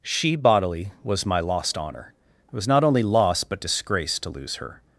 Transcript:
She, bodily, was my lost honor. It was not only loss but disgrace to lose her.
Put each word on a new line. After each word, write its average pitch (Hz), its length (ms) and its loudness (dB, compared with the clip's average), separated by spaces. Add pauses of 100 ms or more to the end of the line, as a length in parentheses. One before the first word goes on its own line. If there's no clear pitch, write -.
She, - 320 -2
bodily, 98 580 2 (100)
was 101 240 -2
my 90 120 2
lost 85 380 -2
honor. 71 360 -10 (380)
It - 40 -14
was 104 120 -4
not 139 160 6
only 135 200 4
loss 101 400 4
but 95 180 -8
disgrace - 580 -4
to 90 100 -10
lose 67 280 -10
her. - 260 -14 (160)